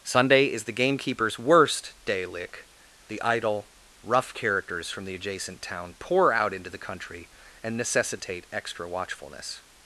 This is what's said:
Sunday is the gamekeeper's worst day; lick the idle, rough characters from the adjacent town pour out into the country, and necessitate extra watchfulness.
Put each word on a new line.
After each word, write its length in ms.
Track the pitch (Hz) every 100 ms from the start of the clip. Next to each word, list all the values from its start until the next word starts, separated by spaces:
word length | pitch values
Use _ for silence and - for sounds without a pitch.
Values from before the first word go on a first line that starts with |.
Sunday 420 | - 127 127 135
is 180 | 139 113
the 100 | 113
gamekeeper's 640 | 113 131 139 - 123 110 -
worst 580 | 120 170 139 - - -
day; 200 | - 98
lick 420 | 90 87 90 - - - - - -
the 140 | 110
idle, 480 | 117 117 110 104 - - - -
rough 320 | 98 123 -
characters 560 | - 113 98 - 87 80
from 160 | -
the 100 | 95
adjacent 460 | 92 98 95 - 90
town 340 | - 90 87 -
pour 340 | - 180 170
out 200 | 113 107
into 160 | 95 90
the 80 | 95
country, 520 | - 92 - 87 82 - - -
and 160 | 113 113
necessitate 720 | 120 131 113 101 - 90 -
extra 380 | 107 - - 87
watchfulness. 760 | 90 90 - 71 69 - - - -